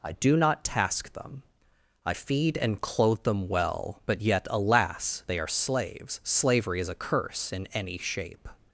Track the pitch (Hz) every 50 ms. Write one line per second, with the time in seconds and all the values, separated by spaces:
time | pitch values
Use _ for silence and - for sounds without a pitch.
0 | - 80 87 - - 135 151 165 160 151 147 - _ - - 113 98 92 - -
1 | - - - - - - 135 135 - _ _ _ _ _ _ _ _ _ _ _
2 | _ 85 87 - - - 139 139 156 160 151 - 131 113 104 - - - - -
3 | 113 110 113 104 - 117 104 101 92 92 95 87 85 80 - - - - - -
4 | _ - 104 107 104 107 101 92 - - - 107 101 101 117 120 98 87 87 -
5 | - - - - - - 90 85 80 - - - - - 131 127 101 - - -
6 | - - - - _ - - - - 131 123 120 107 98 90 90 90 90 90 -
7 | - - 160 127 82 - - - - - - 92 95 - - 110 98 92 87 87
8 | - - - 101 87 - - - _ - - _ _ _